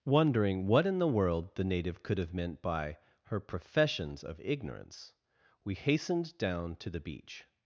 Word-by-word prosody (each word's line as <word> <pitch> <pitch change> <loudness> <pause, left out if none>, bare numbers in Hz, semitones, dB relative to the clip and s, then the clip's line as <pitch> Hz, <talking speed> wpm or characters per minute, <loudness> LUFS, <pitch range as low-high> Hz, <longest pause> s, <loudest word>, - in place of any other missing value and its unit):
Wondering 115 -11 +4
what 120 - +6
in 190 -1 +1
the 175 -2 +4
world 95 - +2
the 95 - -1
native 90 -1 -2
could 105 - -1
have 90 -2 -3
meant 85 -5 -5
by 80 -3 -3 0.3
her - - -3
professions 150 - 0
of 80 0 -10
ignorance, 140 +7 -6 0.5
we 100 -2 -4
hastened 160 - +1
down 85 -2 -2
to - - -8
the - - -6
beach. - - -12
95 Hz, 165 wpm, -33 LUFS, -, 0.5 s, what